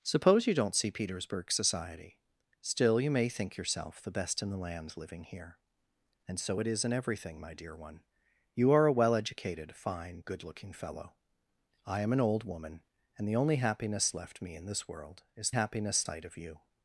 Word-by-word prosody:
Suppose 190 - +6
you 220 - +4
don't 100 - +1
see 110 - +3
Petersburg 95 -3 -6
society, - - 0 0.4
still 115 -1 +3
you 145 +4 +1
may 120 -4 +2
think 105 -5 -6
yourself - - -4
the - - -9
best - - -2
in 105 - -4
the 100 - -6
land 85 -3 -9
living 80 +1 -12
here; 85 0 -15 0.7
and 90 0 -5
so 95 +1 -2
it 110 - -1
is 110 0 +1
in 120 - 0
everything, 115 -10 -4
my 80 +1 -13
dear 80 +1 -13
one. 80 0 -17 0.5
You 125 +3 +6
are 150 +1 +8
a 150 - +6
well 115 -2 +5
educated, 95 -7 -4
fine, 85 -1 -8
good - - -9
looking - - -14
fellow. - - -12 0.7
I 95 +1 -3
am 105 +4 +1
an 130 - +3
old 110 -1 +2
woman, 80 -3 -11 0.4
and 105 - -4
the 110 - -1
only 145 +5 +3
happiness 110 -4 +1
left - - -11
me 90 -3 -10
in 85 +4 -14
this 105 - -4
world - - -14
is 105 -1 -1
happiness 110 -3 +1
sight - - -8
of - - -15
you. 80 -2 -13
105 Hz, 195 wpm, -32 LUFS, 85-115 Hz, 0.7 s, are